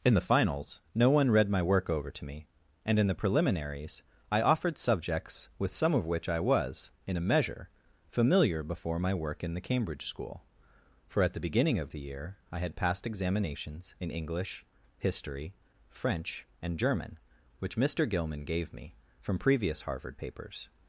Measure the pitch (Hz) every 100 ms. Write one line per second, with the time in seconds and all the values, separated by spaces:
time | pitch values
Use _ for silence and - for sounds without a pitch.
0 | 127 98 - 131 107 71 71 - _ 110
1 | 123 147 135 107 101 98 87 95 90 78
2 | 71 - 71 73 - _ _ _ 110 107
3 | 101 90 98 120 170 90 73 71 78 -
4 | _ _ _ 107 113 156 175 - - 98
5 | 82 80 - - - _ 98 - 165 143
6 | 80 85 - 82 101 127 67 - - _
7 | - 87 90 151 127 - - _ _ _
8 | _ - 117 185 123 80 76 82 82 82
9 | 92 95 78 76 85 85 - 127 92 73
10 | - - 60 - _ _ _ _ _ _
11 | _ - 90 85 82 104 160 104 73 76
12 | 69 69 80 98 _ 87 87 - 90 87
13 | 117 95 92 101 87 71 - 78 - -
14 | 87 80 78 85 92 - _ _ _ _
15 | 98 - - 69 78 - _ _ _ -
16 | 131 85 - - - _ 87 82 127 117
17 | - - _ _ _ _ 87 - 131 -
18 | 139 92 80 76 73 82 78 60 65 -
19 | _ _ - 90 135 135 95 - - 67
20 | 64 - 65 - - - - _